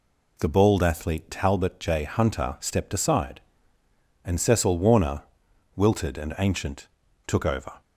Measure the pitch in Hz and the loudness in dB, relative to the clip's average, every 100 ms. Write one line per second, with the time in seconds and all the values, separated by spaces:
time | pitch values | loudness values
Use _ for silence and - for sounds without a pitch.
0 | _ _ _ _ 82 95 104 98 87 80 | _ _ _ _ 0 4 4 4 2 0
1 | - 80 - - 95 98 90 - - 80 | -4 -6 -6 -2 0 2 0 -4 -4 -2
2 | 76 - 113 - 64 - - 95 - 98 | -2 0 0 0 -6 -6 -6 -6 -4 -4
3 | - 139 67 - _ _ _ _ _ _ | 0 -2 -2 -12 _ _ _ _ _ _
4 | _ _ - 90 - 113 101 87 101 117 | _ _ -6 -2 2 2 2 2 4 4
5 | 73 71 - _ _ _ _ - 104 104 | 2 -4 -12 _ _ _ _ 0 0 2
6 | 73 67 76 78 98 90 76 71 - _ | -6 -6 -8 -2 -2 -2 -6 -10 -18 _
7 | _ _ - 101 - 67 - - _ | _ _ -4 -2 0 -4 -8 -20 _